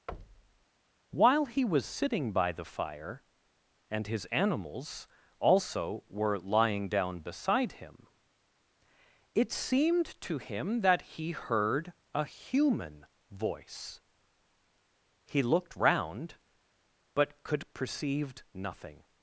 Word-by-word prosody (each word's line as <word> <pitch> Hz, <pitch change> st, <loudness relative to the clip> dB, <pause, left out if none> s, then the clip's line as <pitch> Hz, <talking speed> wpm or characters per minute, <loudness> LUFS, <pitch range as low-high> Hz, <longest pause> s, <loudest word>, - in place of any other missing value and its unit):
While 290 Hz, +4 st, +6 dB
he 265 Hz, +1 st, 0 dB
was 155 Hz, -, +2 dB
sitting 220 Hz, -, -1 dB
by 90 Hz, -3 st, +2 dB
the -, -, -9 dB
fire, 75 Hz, 0 st, -7 dB, 0.7 s
and 110 Hz, -1 st, -3 dB
his 110 Hz, -2 st, -4 dB
animals -, -, -2 dB, 0.3 s
also -, -, +3 dB
were 105 Hz, 0 st, 0 dB
lying 100 Hz, +1 st, +2 dB
down 90 Hz, -3 st, 0 dB
beside 225 Hz, -, 0 dB
him, -, -, -18 dB, 1.3 s
it -, -, +2 dB
seemed 325 Hz, +6 st, +2 dB
to 160 Hz, -5 st, -4 dB
him 165 Hz, -, -3 dB
that 185 Hz, -2 st, +6 dB
he 160 Hz, +1 st, -7 dB
heard 135 Hz, +4 st, 0 dB, 0.2 s
a 150 Hz, +1 st, 0 dB
human 150 Hz, -, 0 dB, 0.2 s
voice. 100 Hz, +2 st, -6 dB, 1.2 s
He 140 Hz, -2 st, +1 dB
looked 170 Hz, +8 st, +1 dB
round, -, -, +2 dB, 0.8 s
but 145 Hz, 0 st, +1 dB
could 150 Hz, -2 st, -4 dB
perceive 140 Hz, 0 st, -3 dB, 0.2 s
nothing. 95 Hz, -6 st, -10 dB
135 Hz, 105 wpm, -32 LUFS, -, 1.3 s, While